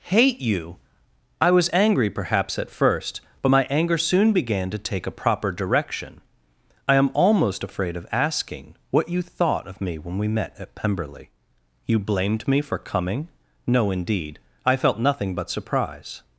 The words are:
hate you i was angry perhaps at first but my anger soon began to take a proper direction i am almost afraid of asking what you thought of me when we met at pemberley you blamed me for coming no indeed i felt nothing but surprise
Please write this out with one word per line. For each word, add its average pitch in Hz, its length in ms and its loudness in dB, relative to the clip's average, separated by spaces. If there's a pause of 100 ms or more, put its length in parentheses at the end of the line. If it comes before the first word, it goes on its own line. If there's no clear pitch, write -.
hate 247 360 2
you 92 360 -2 (600)
i 175 120 4
was 180 200 4
angry 175 380 2
perhaps 98 480 -2
at - 140 -6
first - 500 -2 (220)
but 131 80 2
my 135 160 4
anger 165 340 0
soon 208 320 2
began 110 400 0
to 104 80 -4
take - 280 -4
a 92 120 -8
proper 107 320 0
direction 95 720 -4 (640)
i 139 100 4
am 135 180 4
almost 151 500 2
afraid 90 320 -4
of 87 140 -6
asking 113 640 -4 (160)
what 156 180 2
you 175 140 -2
thought 127 460 -2
of 95 120 -12
me 87 180 -2
when 87 200 -6
we 104 80 0
met 110 320 -2
at - 160 -12
pemberley 73 560 -4 (560)
you 113 140 2
blamed 101 480 0
me 139 120 2
for 98 180 -4
coming 101 500 -2 (400)
no 113 240 4
indeed 87 480 -2 (240)
i 131 100 4
felt 127 240 0
nothing 117 340 0
but 87 160 -4
surprise 90 720 -6 (160)